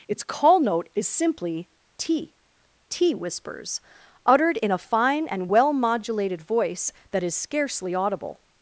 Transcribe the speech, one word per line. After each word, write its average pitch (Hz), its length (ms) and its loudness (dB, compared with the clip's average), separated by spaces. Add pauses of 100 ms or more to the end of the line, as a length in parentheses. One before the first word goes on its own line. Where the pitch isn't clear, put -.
Its - 160 -6
call 349 360 4
note 185 360 0
is - 120 -2
simply 180 600 -2 (300)
t - 360 -4 (560)
t 339 260 2
whispers - 680 -10 (440)
uttered 294 320 4
in 202 140 0
a 185 60 2
fine 269 500 0
and 185 220 -6
well 247 240 4
modulated 220 680 -2
voice 185 500 -2 (200)
that 185 120 0
is 175 120 -4
scarcely 269 580 -4
audible. 185 460 -4 (220)